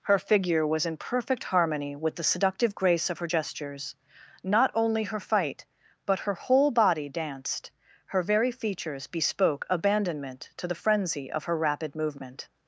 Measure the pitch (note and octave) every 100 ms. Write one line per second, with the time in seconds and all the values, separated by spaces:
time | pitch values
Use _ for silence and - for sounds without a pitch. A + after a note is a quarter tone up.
0 | - G3 - G#3 F3+ D#3+ D3+ D#3 E3 D#3+
1 | - B3 - B3+ - F#3 E3 D3+ C#3+ C#3+
2 | D#3+ - D3 F3+ F#3+ - A3+ - F#3+ E3+
3 | - E3 E3 E3 D3+ - C#3+ C#3+ - -
4 | _ - - - F#3 G#3 B3+ A3+ A3+ A3
5 | G#3+ G#3+ - G#3 D3+ - - _ _ _
6 | - F#3+ - F#3 - C4 C#4+ A#3 G3+ D#3+
7 | C#3+ E3 D#3 C3+ - - - _ _ _
8 | _ F#3+ F3 G#3+ B3+ - A3 F#3+ D#3+ C#3
9 | - E3 - - F#3 C#3+ - E3 G3+ G#3
10 | F#3+ D3+ C#3 B2+ - - F3 E3 A3 G#3+
11 | F3+ D3 C3+ D#3 - E3 D#3 D3 D3+ D#3
12 | D#3 C#3+ B2+ C3+ - _